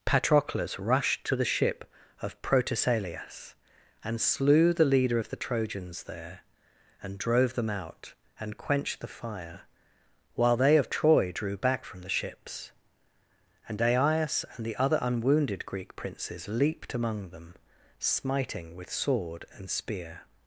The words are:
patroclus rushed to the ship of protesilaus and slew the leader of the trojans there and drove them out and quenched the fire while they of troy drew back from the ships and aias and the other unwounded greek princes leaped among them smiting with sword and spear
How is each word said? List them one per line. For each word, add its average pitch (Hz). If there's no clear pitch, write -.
patroclus 131
rushed 123
to -
the 123
ship -
of -
protesilaus 113
and 113
slew 156
the 165
leader 127
of 113
the -
trojans 101
there 87
and 98
drove 120
them 113
out -
and 104
quenched -
the -
fire 92
while 120
they 139
of 135
troy 127
drew 98
back 127
from 92
the 87
ships -
and 110
aias 139
and 110
the 113
other 139
unwounded 123
greek -
princes -
leaped 131
among 110
them 85
smiting 120
with 90
sword 87
and 95
spear 82